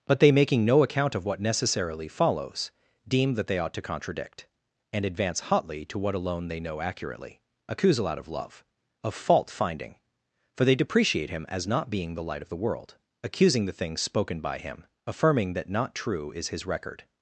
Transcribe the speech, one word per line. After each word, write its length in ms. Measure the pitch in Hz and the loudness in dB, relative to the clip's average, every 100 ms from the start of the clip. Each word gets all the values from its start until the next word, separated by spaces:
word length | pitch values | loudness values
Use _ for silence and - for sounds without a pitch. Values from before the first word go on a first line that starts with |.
| - | 2
But 120 | 135 | 8
they 120 | 147 | 8
making 340 | 139 143 127 | 8 6 4
no 180 | 107 139 | 6 6
account 320 | 139 139 143 | 4 2 0
of 100 | 104 | 0
what 140 | 95 92 | -2 -2
necessarily 680 | 104 113 127 - 87 80 80 | 0 0 0 0 -2 -4 -8
follows, 640 | - 160 85 67 - - _ _ _ - | 2 2 2 -4 -8 -12 _ _ _ -2
deem 280 | 131 135 | 2 2
that 120 | 113 98 | 0 0
they 120 | 92 | 0
ought 140 | 82 | 0
to 60 | - | -4
contradict, 640 | - 78 - 80 - - - _ _ _ _ | -6 -6 -6 -8 -8 -14 -20 _ _ _ _
and 140 | 107 | -2
advance 460 | 98 87 95 85 - | -2 0 -2 -2 0
hotly 340 | 196 85 78 | 0 0 -10
to 140 | 76 101 | -8 -4
what 160 | 98 | -2
alone 320 | 95 90 87 87 | -2 -2 -4 -4
they 120 | 82 | -6
know 220 | 82 78 | -6 -4
accurately, 600 | 85 - 78 57 64 - _ _ - | -6 -6 -10 -10 -14 -16 _ _ -12
accusal 380 | 113 196 123 92 | 2 2 4 0
out 120 | 73 | -4
of 80 | 67 | -6
love 360 | 76 - - _ _ _ _ | -6 -8 -14 _ _ _ _
of 120 | 113 | -6
fault 360 | - - 165 - | -4 4 4 4
finding, 480 | - 98 78 60 - _ _ _ _ _ - | -4 -2 -2 -10 -14 _ _ _ _ _ 2
For 80 | 131 | 4
they 100 | 135 | 4
depreciate 540 | - 226 226 - 73 | 4 2 2 0 -4
Him 160 | 82 78 | -6 -6
as 180 | 92 92 | -6 0
not 240 | 127 131 | -2 -2
being 260 | 104 82 82 | -4 -4 -6
the 80 | |
Light 180 | 82 73 | -6 -8
of 80 | 71 | -8
the 60 | 85 | -4
world, 420 | 107 73 - _ _ _ | -2 -4 -8 _ _ _
accusing 440 | 113 - 185 123 98 | -12 4 4 4 -2
the 60 | |
things 300 | - 85 80 | -4 -6 -4
spoken 380 | - 107 101 85 | -2 -2 -2 -4
by 180 | 78 69 | -4 -6
Him, 280 | 71 - _ _ - | -8 -12 _ _ -12
affirming 460 | - 160 139 92 | 2 4 4 0
that 180 | 90 85 | -2 -2
not 240 | 104 131 | -2 -2
true 380 | - - 87 73 | -4 -4 -4 -6
is 160 | 82 - | -8 -6
His 180 | 85 92 | -6 -4
record. 380 | 82 - - _ _ | -4 -6 -14 _ _